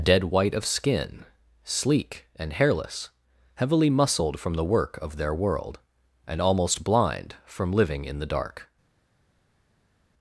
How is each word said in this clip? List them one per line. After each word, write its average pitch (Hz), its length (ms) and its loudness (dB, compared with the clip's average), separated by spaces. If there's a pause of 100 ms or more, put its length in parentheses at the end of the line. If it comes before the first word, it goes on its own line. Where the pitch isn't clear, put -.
Dead 92 220 6
white 95 320 2
of 104 100 -4
skin; - 600 -2 (380)
sleek - 640 -2 (100)
and 80 180 -8
hairless; - 580 0 (440)
heavily 156 340 2
muscled 131 500 2
from 85 160 -4
the 82 80 0
work 90 360 0
of 76 180 -10
their 76 180 -2
world; 87 420 -2 (480)
and 80 160 -4
almost 90 420 2
blind 95 520 0 (100)
from 90 260 -4
living 78 340 0
in 69 120 -8
the 73 80 -6
dark. - 460 -6 (1500)